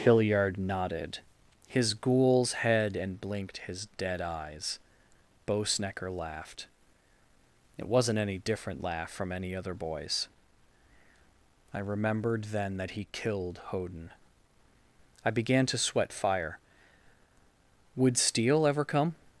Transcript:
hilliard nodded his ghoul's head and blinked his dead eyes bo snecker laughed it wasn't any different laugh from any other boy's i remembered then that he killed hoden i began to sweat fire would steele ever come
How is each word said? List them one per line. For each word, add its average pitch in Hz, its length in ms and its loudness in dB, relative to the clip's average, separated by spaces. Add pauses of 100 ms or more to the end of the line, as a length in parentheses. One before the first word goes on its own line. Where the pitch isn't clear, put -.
hilliard 104 540 6
nodded 92 600 -2 (480)
his 113 260 2
ghoul's 127 600 4
head 110 420 2
and 92 260 -4
blinked 98 460 -6
his 95 200 -10 (100)
dead 92 220 -4
eyes 78 600 -8 (680)
bo 104 160 0
snecker 98 480 -4
laughed 80 560 -10 (1120)
it 101 100 -10
wasn't 113 320 4
any 98 200 -2
different 104 440 -4
laugh 85 280 -4
from 92 200 -6
any 92 240 -6
other 92 180 -6
boy's 80 540 -6 (1500)
i - 60 -6
remembered 107 720 -2
then 98 260 -2
that 92 140 -6
he 101 200 -8
killed 92 560 -4
hoden 90 420 -6 (1120)
i 113 60 2
began 123 380 4
to 123 100 -2
sweat - 340 0
fire 92 460 -2 (1400)
would 127 220 4
steele 139 480 4
ever 147 180 2
come 151 300 2 (260)